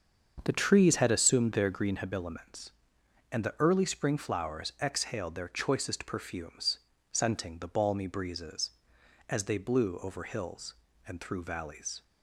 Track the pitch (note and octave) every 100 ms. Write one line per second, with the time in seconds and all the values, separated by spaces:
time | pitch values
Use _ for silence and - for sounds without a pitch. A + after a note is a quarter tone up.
0 | _ _ _ - - - - G3+ F3+ C3+
1 | A#2+ A2 - B2+ A#2 G#2+ G2+ F2+ G2+ F#2+
2 | G2 G2 F2 D#2+ - - - _ _ _
3 | _ _ _ A#2+ G#2 - D#3+ F#3+ F#3 -
4 | C#3+ C#3+ - F#2 D#2+ D#2 E2 - C#3+ -
5 | - A#2 E2+ F2+ F2 - - C3+ - -
6 | - G#2+ - F2+ E2 - - - _ _
7 | _ - A#2 G#2+ F2 E2 F2 G#2+ G#2 G2+
8 | F#2+ G2 F2+ F2 D#2+ F2 - _ _ _
9 | - _ - B2 G2 G2+ G2 B2+ G#2 F2
10 | F#2+ F2+ - A2 F2 - - - _ _
11 | - F2+ - F#2+ F2 E2 D#2 - - -
12 | _ _